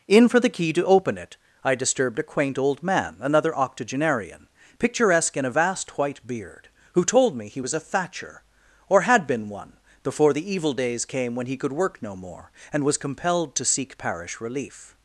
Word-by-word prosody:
In 225 +5 +9
for 245 +1 +5
the 250 +1 +3
key 170 -7 -2
to 175 - +1
open 190 - +4
it 90 0 -15 0.3
I 135 0 +3
disturbed 130 +1 0
a - - -1
quaint 150 -4 -2
old 140 +1 0
man, 175 - -1
another 155 +5 +2
octogenarian, 135 +2 -2 0.3
picturesque 215 -10 +3
in 140 -2 -2
a 125 - -3
vast 170 +6 0
white 140 -1 -3
beard, 120 -5 -11 0.2
who 180 - +4
told 245 +4 +4
me 105 -3 -9
he 130 +5 -9
was 130 +2 -3
a 160 - -1
thatcher, 165 +3 -6 0.5
or 195 +2 +7
had 240 -5 +5
been 110 -6 -3
one 100 -1 -14 0.3
before 150 -1 +3
the 155 +8 -5
evil 160 -6 -1
days 120 -3 -2
came 125 -3 -4
when 125 0 -5
he 135 0 -5
could 145 0 -4
work 185 +5 -2
no 100 - -10
more 90 -2 -16 0.2
and 150 -1 -1
was 145 +1 +2
compelled 160 +2 -3
to 130 - 0
seek 135 +2 +1
parish 85 +1 -7
relief. 120 +3 -9
145 Hz, 200 wpm, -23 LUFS, 125-175 Hz, 0.5 s, In